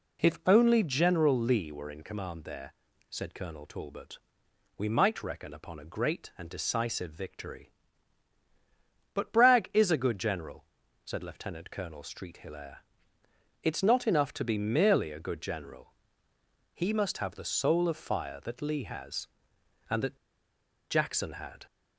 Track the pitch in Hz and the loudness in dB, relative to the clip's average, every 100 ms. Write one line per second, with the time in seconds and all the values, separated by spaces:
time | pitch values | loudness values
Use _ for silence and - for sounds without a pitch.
0 | _ _ 165 165 - 208 233 233 170 127 | _ _ 2 4 6 8 8 6 4 2
1 | 175 175 151 127 117 117 78 73 73 73 | 4 6 4 4 4 2 2 -6 -8 -8
2 | - 104 92 82 78 71 67 _ _ _ | -6 -4 -4 -6 -8 -8 -10 _ _ _
3 | _ - 87 - 90 78 73 98 76 73 | _ -8 -8 -6 -8 -8 -10 -8 -8 -10
4 | 69 - _ _ _ _ _ - 107 117 | -14 -20 _ _ _ _ _ -4 -2 2
5 | 202 220 92 78 78 76 - 80 76 101 | 2 0 -8 -8 -10 -12 -10 -10 -10 -4
6 | 123 170 - - 87 85 - 117 117 - | -2 -2 -10 -12 -10 -6 -4 -2 -4 -4
7 | 87 80 95 - - 65 - _ _ _ | -8 -8 -10 -8 -12 -12 -18 _ _ _
8 | _ _ _ _ _ _ _ _ _ _ | _ _ _ _ _ _ _ _ _ _
9 | _ - 208 226 254 247 - 214 190 151 | _ -6 0 6 8 6 4 4 4 4
10 | 123 101 110 92 78 69 _ _ _ _ | 2 2 0 0 -4 -12 _ _ _ _
11 | - 92 87 - 101 82 85 - 87 76 | -8 -6 -6 -8 -8 -8 -10 -8 -8 -8
12 | - - 90 - 82 76 71 69 _ _ | -12 -12 -12 -12 -14 -12 -12 -16 _ _
13 | _ _ _ _ _ _ - - 196 254 | _ _ _ _ _ _ -4 2 2 4
14 | - 165 143 - 113 107 104 127 208 160 | 4 2 0 -2 -2 0 0 2 4 4
15 | 80 78 92 82 - 82 69 65 - _ | 0 -6 -6 -6 -6 -6 -8 -16 -20 _
16 | _ _ _ _ _ _ _ - 190 220 | _ _ _ _ _ _ _ -4 0 0
17 | 196 - 95 - - - 139 170 175 156 | -2 -2 -6 -6 -6 0 2 2 2 -2
18 | - 95 73 71 - 120 151 151 98 71 | -4 -2 -2 -8 -10 -6 -4 -4 -4 -10
19 | 67 - - _ _ _ _ _ _ 113 | -8 -10 -12 _ _ _ _ _ _ -2
20 | 127 _ _ _ _ _ _ _ _ 156 | -2 _ _ _ _ _ _ _ _ -2
21 | 151 - 85 73 71 - - _ _ | 0 -4 -6 -8 -12 -14 -20 _ _